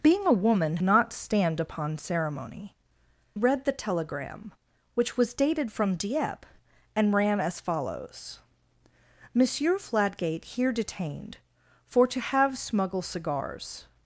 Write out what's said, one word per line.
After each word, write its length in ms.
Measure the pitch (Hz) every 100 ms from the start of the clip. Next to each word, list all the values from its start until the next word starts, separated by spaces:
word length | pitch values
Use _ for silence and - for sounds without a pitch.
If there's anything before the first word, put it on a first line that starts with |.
Being 220 | 302 381
a 80 | 381
woman 440 | 214 214 208 156 165
not 300 | 185 214 -
stand 480 | - - 208 175 160
upon 360 | 160 - 151 156
ceremony, 800 | - 170 156 143 - - 202 _ _ _ _ _ _
read 320 | 208 240 262 269
the 60 |
telegram, 800 | 269 - 175 151 143 135 - 220 _ _ _ _
which 240 | - 233 -
was 160 | 233
dated 380 | - 285 311 233
from 240 | - 202 175
Dieppe 500 | 202 285 196 - - - _ _ _
and 180 | 214 208
ran 280 | 202 208 208
as 200 | 160 -
follows: 800 | - 165 117 69 71 - - - _ _ _ _ _ _ _ _ -
"Monsieur 440 | 233 254 - 302 392
Fladgate 680 | - 220 202 185 165 160
here 280 | - - 254
detained 680 | 233 220 - 160 143 - - _ _ _ _ _
for 180 | 247 247
to 140 | 254
have 380 | - 269 269 262
smuggle 440 | - 208 190 190
cigars. 880 | 175 175 165 143 - - - - - _